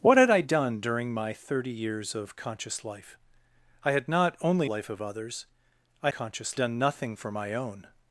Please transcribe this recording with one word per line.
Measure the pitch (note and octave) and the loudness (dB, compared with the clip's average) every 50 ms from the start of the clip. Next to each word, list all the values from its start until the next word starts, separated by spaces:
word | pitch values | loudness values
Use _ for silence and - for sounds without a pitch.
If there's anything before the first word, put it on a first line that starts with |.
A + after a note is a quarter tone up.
What | - A3 C4 | 8 8 10
had | C4 B3+ A#3+ | 10 8 8
I | A3 F#3+ | 6 4
done | D#3 C3+ D#3+ D#3 C#3 B2 A2+ G#2+ | 4 2 2 2 2 0 -2 -2
during | G2+ A#2+ A#2 A#2+ B2 A#2+ A#2 | -2 -2 -2 -2 -2 -4 -4
my | A2+ A2 A2 | -4 -4 -6
thirty | A2 - - - C#3+ C3 B2 C3 | -8 -10 -8 -4 -4 -4 -4 -4
years | A#2+ A2+ A2 A2 G#2+ G#2+ G#2 - - | -6 -6 -4 -4 -4 -4 -6 -6 -6
of | A2 G#2 G2+ - | -8 -8 -8 -14
conscious | - - A#2+ A2+ - - A2+ - - - | -12 -10 -10 -10 -10 -10 -8 -8 -8 -8
life? | A2 G2+ G#2 - - - _ _ _ _ _ _ _ _ _ _ _ _ _ - | -12 -14 -14 -18 -20 -20 _ _ _ _ _ _ _ _ _ _ _ _ _ -2
I | C#3+ | 0
had | C#3 C#3+ B2+ - | 0 0 -2 0
not | D#3+ F3 F3+ F3 - - | 2 2 2 2 0 0
only | - E3 F3+ F3+ D#3 | 0 2 2 2 2
life | A#2+ G#2+ G#2+ G2+ - | 0 -2 -4 -4 -6
of | G#2+ F#2+ | -8 -6
others, | G#2 G#2 G2+ A2 A2 A#2+ - - - _ _ _ _ _ _ _ _ _ _ _ | -6 -8 -8 -8 -10 -10 -10 -12 -14 _ _ _ _ _ _ _ _ _ _ _
I | - D3 | -2 -2
conscious | C#3 - B2 A2 - - A2 - - | -2 -2 -8 -8 -8 -10 -10 -8 -2
done | - B2+ A#2+ A#2 A#2+ | -2 -2 -2 0 0
nothing | C3 C#3+ C#3+ - C#3+ A#2 G#2+ | 0 0 0 -2 -8 -8 -8
for | - - A2 | -8 -8 -8
my | G#2 G#2 G#2 G2+ | -6 -6 -6 -4
own. | G#2+ A#2+ C3 A#2 G2 G2 F2+ - _ _ _ _ | -4 -4 -4 -6 -10 -14 -20 -20 _ _ _ _